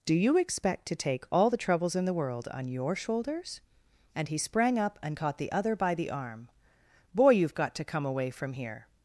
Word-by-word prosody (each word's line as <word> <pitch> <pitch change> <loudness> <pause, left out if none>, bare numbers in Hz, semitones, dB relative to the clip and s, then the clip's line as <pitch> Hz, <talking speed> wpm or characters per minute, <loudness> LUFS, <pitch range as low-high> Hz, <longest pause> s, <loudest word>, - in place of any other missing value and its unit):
"Do 160 - +4
you 235 - +5
expect 205 - 0
to 170 - -3
take 140 -5 -3
all 195 +7 +6
the 240 0 +1
troubles 175 -2 +1
in 185 0 +1
the 185 - 0
world 125 -7 -4
on 130 -1 -7
your 130 +9 -3
shoulders?" 235 - -4 0.5
And 155 -2 -3
he 155 0 -4
sprang 230 +9 +2
up 205 -1 -1
and 150 0 -6
caught 145 -2 -3
the 145 - -6
other 220 +3 +1
by 185 -4 +1
the 170 -2 -4
arm. 120 -4 -8 0.6
"Boy, 260 +7 +9
you've 175 - +3
got 145 -6 -1
to 155 - -4
come 155 -1 -4
away 130 -1 -2
from 135 +2 -7
here!" 120 -5 -9
165 Hz, 220 wpm, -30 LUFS, 135-205 Hz, 0.6 s, Boy